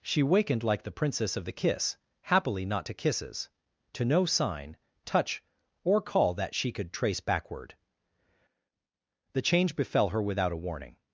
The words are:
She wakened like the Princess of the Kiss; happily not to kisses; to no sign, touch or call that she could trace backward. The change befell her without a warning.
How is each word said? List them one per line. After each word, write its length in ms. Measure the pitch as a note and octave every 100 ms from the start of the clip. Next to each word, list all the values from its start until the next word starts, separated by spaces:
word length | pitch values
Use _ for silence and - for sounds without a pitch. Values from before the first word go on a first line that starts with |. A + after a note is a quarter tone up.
She 200 | - D3+
wakened 400 | C#3 G3 G#3 A#2+
like 180 | A2+ G#2
the 100 | -
Princess 460 | - D3 - G#2 -
of 80 |
the 60 | F2+
Kiss; 460 | - F3 - - - _ _
happily 440 | - F#3 C#3+ F#2+
not 220 | F#2+ G2+ -
to 80 |
kisses; 560 | G#2 D#3 - C2+ G#1 - _ _ _ _
to 140 | - A#2+
no 180 | D#3+ F3+
sign, 520 | - B2 D2+ C#2+ E2+ _ _
touch 400 | - F#3 - - _ _ _ _
or 160 | F3 G#3
call 340 | G#3 G3 G2+ F2+
that 200 | F#2+ -
she 160 | B2+
could 220 | - F2
trace 260 | - A2 F#2
backward. 560 | - F2 - C#2+ B1 - _ _ _ _ _ _ _ _ _ _ _ _ _ _ _
The 80 | C3+
change 340 | - F3 F3+ -
befell 340 | C3 C3+ G2+
her 120 | G#2+
without 320 | G2+ G2 F#2
a 40 | E2
warning. 380 | F2 D2+ B1 A#1+ _